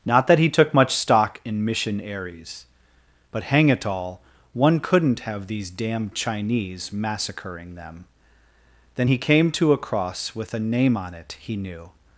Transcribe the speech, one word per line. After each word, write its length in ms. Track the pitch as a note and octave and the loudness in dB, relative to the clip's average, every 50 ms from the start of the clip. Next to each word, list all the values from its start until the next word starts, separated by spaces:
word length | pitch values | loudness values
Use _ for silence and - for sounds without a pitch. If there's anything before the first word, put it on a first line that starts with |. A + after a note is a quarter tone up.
| _ | _
Not 220 | A#2 A#2+ B2+ C3 | 4 4 4 6
that 120 | - E3+ D3+ | 6 6 6
he 100 | E3 D#3+ | 6 2
took 240 | - - D#3 D3+ - | 6 4 4 6 6
much 220 | C#3 C3 - - | 4 4 4 2
stock 440 | - - - A#2+ A2 G#2+ G#2+ - - _ | -4 2 4 4 4 4 2 -4 -14 _
in 180 | A#2 G#2+ G#2 G#2+ | -6 -4 -2 -2
mission 380 | A2+ A2+ - - A2+ G#2 G2+ | -2 -2 -2 -4 -4 -4 -6
aries; 640 | F2 G#2 G2+ G2 F#2 F2 E2+ E2+ F2 - - - - _ _ _ _ _ _ _ _ _ _ _ _ _ | -6 -8 -8 -8 -8 -10 -12 -14 -16 -18 -18 -18 -20 _ _ _ _ _ _ _ _ _ _ _ _ _
but, 120 | - A2+ A2 | -8 -6 -2
hang 260 | - C#3 D3 D#3 D3 | 2 4 4 6 4
it 160 | B2+ - - | 4 2 -2
all, 380 | G#2+ G2 F#2 F2+ F2+ F#2 - _ _ _ _ _ _ _ | -6 -4 -4 -6 -8 -10 -14 _ _ _ _ _ _ _
one 260 | A#2 C3 D#3 E3 D#3 | 2 4 4 4 2
couldn't 420 | C#3 - F#3 F3+ E3 C#3 A#2 - | 2 2 2 4 4 2 0 0
have 260 | - A2+ G#2+ G2+ G2 | -4 -8 -8 -8 -8
these 220 | F#2 A2 G#2+ G2 F2 | -6 -6 -6 -6 -10
damned 460 | F2+ F2+ A2+ A2+ A2+ A2+ A2 G2 - | -8 -6 -4 -4 -2 -4 -4 -6 -6
Chinese 760 | - - A#2+ A2 G#2 G#2 G#2+ A#2+ A#2 G2+ F#2 F#2 F#2 - - | -4 -4 -4 -4 -2 -2 -2 -2 -2 -2 -4 -8 -12 -12 -8
massacring 840 | G2+ G2+ G#2+ A2 G#2+ G2+ - - - - - F#2+ F2 E2+ E2+ F2 F2 | -6 -6 -4 -4 -4 -6 -6 -8 -8 -10 -12 -12 -12 -12 -14 -14 -14
them. 300 | F2 E2 E2 E2 E2+ F2+ _ _ _ _ _ _ _ _ _ _ _ _ _ _ _ _ _ _ | -14 -14 -16 -16 -18 -20 _ _ _ _ _ _ _ _ _ _ _ _ _ _ _ _ _ _
Then 120 | - B2 | 0 2
he 140 | B2 C3+ B2 | 2 2 0
came 320 | - - D3+ D#3 E3 E3 | 2 2 4 4 4 2
to 220 | - - E3+ D3+ C#3+ | 2 2 4 4 4
a 40 | |
cross 580 | C3 - - - G#2 F#2 F2+ F#2 - - - - | 2 0 -4 -4 -2 -2 -4 -6 -8 -12 -10 -8
with 180 | A2 G#2+ - - | -8 -8 -6 -6
a 60 | A2+ | -6
name 380 | A2 A2 A#2 B2 C3 C3 A#2+ | -4 -2 0 2 2 2 2
on 160 | G#2 F#2 F2+ F2 | 0 -4 -8 -12
it 220 | E2+ E2 - - - | -14 -16 -18 -18 -16
he 180 | - - A2 | -10 -10 -8
knew. 340 | G2+ F#2+ F#2 F2 E2 E2+ F#2 _ _ _ _ _ | -8 -8 -10 -12 -14 -16 -20 _ _ _ _ _